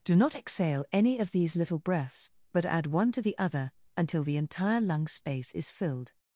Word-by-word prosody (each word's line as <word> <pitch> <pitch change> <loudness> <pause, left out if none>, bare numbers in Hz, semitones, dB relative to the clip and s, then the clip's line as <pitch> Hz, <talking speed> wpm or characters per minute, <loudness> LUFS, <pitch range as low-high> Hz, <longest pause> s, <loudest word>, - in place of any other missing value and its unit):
Do 175 - +3
not 275 - +6
exhale 170 - 0
any 230 +6 +4
of 205 -4 -2
these 175 -3 +2
little 170 -1 0
breaths, 150 -5 -2 0.2
but 175 -1 +2
add 165 -3 0
one 175 +11 +3
to 250 - -1
the 215 -4 -1
other 145 -8 -1 0.3
until 165 -2 +1
the 145 0 -1
entire 185 +9 +1
lung 160 -8 0
space 135 -4 -2
Is 155 - -3
filled. 130 - -5
170 Hz, 200 wpm, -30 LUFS, 150-195 Hz, 0.3 s, not